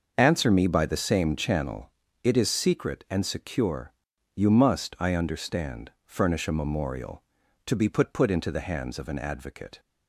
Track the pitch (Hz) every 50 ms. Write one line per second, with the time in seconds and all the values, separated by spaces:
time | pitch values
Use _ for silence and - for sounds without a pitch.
0 | _ _ _ - 123 147 165 - - 120 98 92 92 92 82 80 80 - 78 -
1 | - - 113 95 85 78 78 - - - 101 80 69 65 53 52 - _ _ _
2 | _ _ _ _ - 117 120 127 104 - - - - 185 175 - - 78 69 -
3 | - _ 95 95 98 - - - _ - - - 117 90 76 65 62 - _ _
4 | _ _ _ _ _ _ _ - 101 104 107 117 135 131 90 - - - - -
5 | 90 90 90 85 85 78 80 - - - - 87 78 69 62 57 58 - _ _
6 | _ _ - - 104 90 82 80 - - 80 78 73 73 73 76 73 65 65 64
7 | 58 50 - - _ _ _ _ _ _ _ _ _ - 131 95 110 104 - -
8 | 139 - _ - 135 104 92 82 - - 71 78 - - 85 71 62 64 60 -
9 | 67 - 73 67 60 73 73 65 - 71 - - - - - - _ _ _ _
10 | _